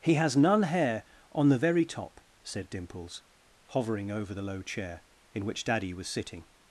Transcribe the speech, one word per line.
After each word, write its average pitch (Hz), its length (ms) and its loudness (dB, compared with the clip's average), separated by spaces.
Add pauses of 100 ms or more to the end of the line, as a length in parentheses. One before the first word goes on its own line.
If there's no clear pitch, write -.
"He 165 120 6
has 147 200 2
none 190 280 6
hair 147 400 0 (280)
on 147 180 4
the 135 100 6
very 170 260 4
top," - 360 -10 (200)
said - 300 -8
Dimples, 87 500 -10 (460)
hovering 110 420 -2
over 104 240 -6
the 98 80 -6
low 98 220 -6
chair 90 400 -8 (320)
in - 100 -4
which - 180 -6
Daddy 104 300 -2
was 92 160 -10
sitting. - 360 -8 (240)